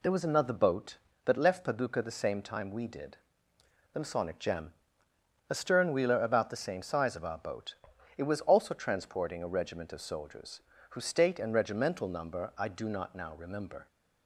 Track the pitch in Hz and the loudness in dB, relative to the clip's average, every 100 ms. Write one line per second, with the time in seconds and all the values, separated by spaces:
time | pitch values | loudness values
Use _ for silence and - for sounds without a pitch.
0 | 180 185 165 151 123 104 101 92 - - | 2 2 4 4 4 4 4 4 -6 -20
1 | _ _ - 127 165 180 - 110 123 127 | _ _ 2 6 4 4 -4 -2 0 0
2 | 113 - 107 101 98 107 98 104 117 71 | -2 -2 0 0 -4 -6 -6 -6 -6 -8
3 | 71 - _ _ _ _ _ _ _ 151 | -12 -16 _ _ _ _ _ _ _ -8
4 | 151 123 85 - - 87 78 - _ _ | -2 -2 -2 -4 -2 -2 -4 -16 _ _
5 | _ _ _ _ _ 151 - 180 180 135 | _ _ _ _ _ -6 2 4 4 2
6 | 123 123 113 120 110 120 - 92 - 147 | 4 4 4 4 2 -4 -6 -6 -2 0
7 | 131 82 82 80 82 60 - - - _ | 0 -2 -6 -6 -8 -10 -12 -18 -20 _
8 | - - 143 151 - 196 - - - 98 | -16 -6 -2 0 6 6 6 -6 -2 -2
9 | - 92 85 87 87 92 87 82 82 76 | -2 -4 -4 -4 -2 -2 -2 -6 -10 -10
10 | - 80 73 - - - _ - - 123 | -8 -8 -8 -14 -16 -18 _ -20 -14 -8
11 | - - 170 175 113 113 107 107 143 175 | -2 4 4 4 2 2 2 0 0 0
12 | 98 87 82 87 87 - 101 90 110 101 | -4 -4 -6 -6 -6 -4 -6 -4 -6 -4
13 | 90 95 82 78 85 101 95 69 - _ | -6 -8 -10 -10 -10 -8 -8 -12 -16 _
14 | _ _ | _ _